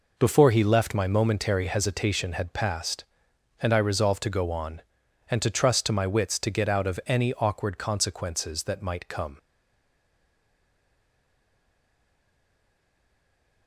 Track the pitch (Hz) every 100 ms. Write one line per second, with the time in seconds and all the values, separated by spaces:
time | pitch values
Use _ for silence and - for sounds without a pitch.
0 | _ _ 117 - 143 110 104 113 - 107
1 | 95 104 113 104 - 95 90 90 101 -
2 | 107 98 92 85 90 - 107 82 - -
3 | - _ _ _ _ _ 120 110 104 101
4 | 104 98 113 98 87 85 80 82 _ _
5 | _ _ _ 117 117 - 131 120 - 104
6 | 95 107 98 - 113 101 104 101 95 90
7 | - 123 120 131 110 - 107 95 - 104
8 | - - 92 82 82 80 - 95 95 87
9 | - - 78 71 _ _ _ _ _ _
10 | _ _ _ _ _ _ _ _ _ _
11 | _ _ _ _ _ _ _ _ _ _
12 | _ _ _ _ _ _ _ _ _ _
13 | _ _ _ _ _ _